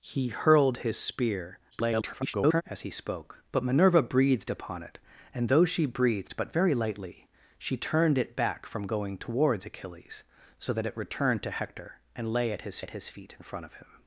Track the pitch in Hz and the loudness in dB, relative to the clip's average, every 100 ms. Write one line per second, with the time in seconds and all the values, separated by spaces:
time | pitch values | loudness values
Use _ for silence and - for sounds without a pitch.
0 | - 139 123 - 156 156 135 120 117 107 | -6 -4 -2 0 6 6 6 2 -2 -2
1 | - - 120 98 90 - _ - 117 113 | -4 0 -2 -2 -6 -14 _ -4 0 0
2 | - - 156 104 135 165 - 101 101 - | -4 -6 -4 2 2 2 -2 -8 -6 -6
3 | - 90 - - _ 135 123 135 185 165 | -6 -6 -8 -20 _ -2 2 6 6 6
4 | 123 127 135 127 - 107 - 87 85 - | 4 2 4 2 0 -8 -6 -10 -10 -18
5 | _ - - 123 117 139 170 - 147 - | _ -20 -12 -4 2 4 4 2 0 2
6 | 123 104 - - 104 160 185 127 110 101 | 2 2 -4 -6 -2 2 2 2 0 -4
7 | 92 - _ _ _ _ - 131 - 160 | -10 -12 _ _ _ _ -6 -4 0 2
8 | 165 131 120 - 117 87 - 110 98 107 | 4 2 0 0 -2 -2 -8 -8 -2 -2
9 | 101 95 - 120 151 104 - - 95 85 | -2 -6 -4 0 2 0 -4 -10 -12 -12
10 | - - _ _ - _ - 113 107 - | -14 -16 _ _ -20 _ -2 -2 -2 -4
11 | 104 - 135 113 107 - 107 - 87 - | -8 0 0 0 -2 -4 -6 -8 -16 -18
12 | _ - 113 117 120 104 104 - - 104 | _ -6 -2 0 0 -2 -4 -6 -6 -8
13 | - - 98 - - 92 82 - - - | -8 -10 -16 -16 -10 -10 -10 -16 -20 -20